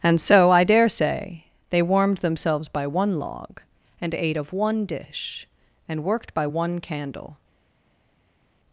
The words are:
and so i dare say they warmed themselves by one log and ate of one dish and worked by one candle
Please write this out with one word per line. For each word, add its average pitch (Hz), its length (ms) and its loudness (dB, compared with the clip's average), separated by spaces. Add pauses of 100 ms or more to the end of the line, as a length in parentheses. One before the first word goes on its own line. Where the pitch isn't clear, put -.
and 170 160 4
so 185 300 6
i 180 140 6
dare 214 260 4
say 151 560 -4 (240)
they 175 120 2
warmed 196 360 2
themselves 160 500 -2
by 143 200 -6
one 180 320 -2
log - 420 -10 (380)
and 170 160 -6
ate 156 220 -2
of 147 160 -8
one 214 320 -2
dish - 640 -10 (400)
and 156 160 -6
worked 208 300 -4
by 151 140 -2
one 170 340 -4
candle 147 600 -10 (1300)